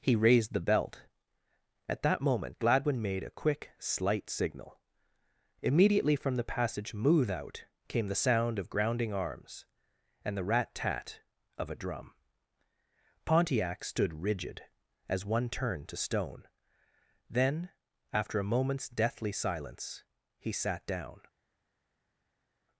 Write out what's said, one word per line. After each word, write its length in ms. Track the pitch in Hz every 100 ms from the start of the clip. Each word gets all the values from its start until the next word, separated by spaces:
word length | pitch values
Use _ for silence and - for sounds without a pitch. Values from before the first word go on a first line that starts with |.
He 140 | -
raised 380 | 113 113 123 110
the 60 | 101
belt. 460 | 85 104 - - - _ _ _ _ _ _ _ -
At 140 | 110
that 200 | 147 180
moment 380 | 139 120 62 -
Gladwin 420 | 117 131 147 131
made 220 | 104 95
a 60 | -
quick, 420 | - 156 147 - _
slight 520 | - - 92 107 -
signal. 500 | - 87 67 52 - _ _ _ _ _ _ _ _
Immediately 540 | 135 147 202 208 147
from 200 | 147 139
the 80 | 123
passage 500 | 113 - 120 - 104
move 360 | 104 123 165 113
out 360 | 85 71 - - _ _
came 200 | 123 104
the 80 |
sound 420 | 98 127 117 117 110
of 120 | 87
grounding 440 | 101 107 120 113
arms, 520 | 98 85 62 - - - _ _ _ _ _
and 100 | 110
the 80 | 101
rat 300 | 90 117 -
tat 460 | - 104 65 - - _ _ _ -
of 120 | 78
a 60 |
drum. 400 | 78 92 80 67 _ _ _ _ _ _ _ _ _ _ _
Pontiac 580 | - 160 170 127 87 87
stood 400 | - - 95 78
rigid, 400 | 95 98 71 - - _ _ _ -
as 180 | 95
one 240 | 98 113 120
turned 380 | - 127 82 80
to 80 | -
stone. 500 | - 107 82 - - _ _ _ _ _ _ _ _
Then 400 | 117 131 156 175 _ _ _ _
after 280 | 107 107 104
a 40 |
moment's 460 | 98 120 131 139 -
deathly 420 | - 113 - 107
silence 720 | - 104 85 67 60 - - _ _ _ _
he 120 | 113
sat 340 | - 104 87 -
down. 340 | 92 64 - - _ _ _ _ _ _ _ _ _ _ _ _ _ _